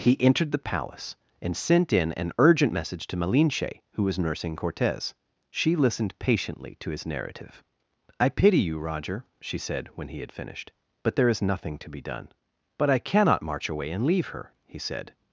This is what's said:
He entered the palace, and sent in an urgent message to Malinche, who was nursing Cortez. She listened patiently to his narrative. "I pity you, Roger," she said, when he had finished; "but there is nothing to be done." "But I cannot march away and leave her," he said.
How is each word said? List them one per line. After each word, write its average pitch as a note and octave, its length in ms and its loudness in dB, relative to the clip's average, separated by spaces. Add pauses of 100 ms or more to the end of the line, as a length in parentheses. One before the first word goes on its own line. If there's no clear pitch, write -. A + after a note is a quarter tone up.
He B2 180 4
entered C3+ 320 4
the - 160 -4
palace, - 480 -8 (280)
and F2+ 120 -2
sent F3 380 2
in E2 200 4
an F2 260 -4
urgent D#3 340 6
message E2+ 360 -6
to F2+ 100 -4
Malinche, G2+ 640 0 (140)
who G#2+ 80 0
was F#2+ 140 2
nursing D#2+ 380 -2
Cortez. E2+ 580 -4 (360)
She - 260 0
listened A#2+ 440 2
patiently - 600 -2
to - 120 -6
his D#2 140 -8
narrative. - 600 -10 (520)
"I B2+ 120 2
pity F#3 300 6
you, D#2+ 200 0
Roger," D#2+ 460 -6 (160)
she - 160 -8
said, C#2 380 -6
when D2+ 120 -8
he D2 140 -10
had B1 100 -10
finished; - 400 -12 (320)
"but - 140 0
there B2 100 4
is A2+ 140 2
nothing F2+ 380 -2
to - 100 -14
be C#2+ 100 -10
done." A#1 300 -10 (480)
"But C#3+ 120 0
I C3 100 4
cannot D3 500 2
march D2 180 -6
away D2+ 240 -4
and G2 140 -2
leave F3+ 220 0
her," - 260 -12 (120)
he - 140 -14
said. G#1 320 -8 (220)